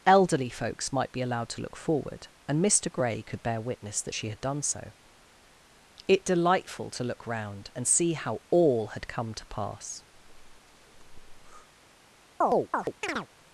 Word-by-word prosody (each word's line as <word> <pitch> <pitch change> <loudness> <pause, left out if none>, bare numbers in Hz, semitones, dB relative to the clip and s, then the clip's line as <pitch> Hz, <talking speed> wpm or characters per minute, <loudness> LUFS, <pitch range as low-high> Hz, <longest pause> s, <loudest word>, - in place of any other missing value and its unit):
Elderly 180 -9 +7
folks 115 -1 -4
might 130 -2 -1
be 125 - -5
allowed 120 -2 -2
to - - -6
look - - -10
forward, - - -3 0.2
and 145 +3 +1
Mister 200 -2 +6
Grey 120 -8 -1
could 110 - -11
bear 115 -2 -2
witness 110 -3 -4
that - - -7
she 110 - -3
had 105 - -10
done 140 +3 -3
so. - - -1 1.2
It 390 0 +6
delightful 180 +1 +2
to 125 - -5
look 120 -2 -7
round 105 -3 -7
and 125 -1 -6
see 170 +4 +6
how 115 -7 -5
all 130 -11 +5
had - - -10
come 115 -3 -6
to - - -10
pass. - - -8
125 Hz, 140 wpm, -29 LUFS, 115-170 Hz, 1.2 s, Elderly